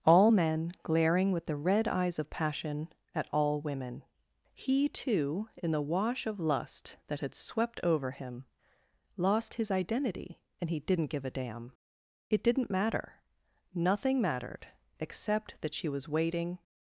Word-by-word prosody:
All 185 +7 +10
men, 165 -5 +4
glaring 165 +4 +4
with 170 -1 -2
the 150 - -1
red 200 +9 +3
eyes 180 -3 0
of 155 -1 -3
passion 155 0 -2 0.3
at 155 - -2
all 150 0 +2
women. 135 -5 -5 0.5
He 275 +2 +2
too, 200 - 0
in 165 - 0
the 155 -1 +2
wash 200 - 0
of 215 -2 -3
lust 155 -5 -2
that 145 -1 -3
had 140 - -4
swept 235 +1 -1
over 150 -7 +2
him, 130 -2 -9 0.7
lost 205 +5 +2
his 225 -3 -2
identity 190 -1 -1 0.2
and 175 -1 -2
he 160 - 0
didn't 165 +1 +1
give 145 -2 -4
a 130 - -3
damn. 120 -1 -6 0.6
It 215 - +3
didn't 245 0 +3
matter. 195 +4 -1 0.5
Nothing 205 +10 +2
mattered 125 - -2 0.3
except 210 0 -2
that 155 -1 -4
she 160 - -1
was 140 -1 -4
waiting... 170 +3 0
170 Hz, 155 wpm, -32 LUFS, 150-205 Hz, 0.7 s, All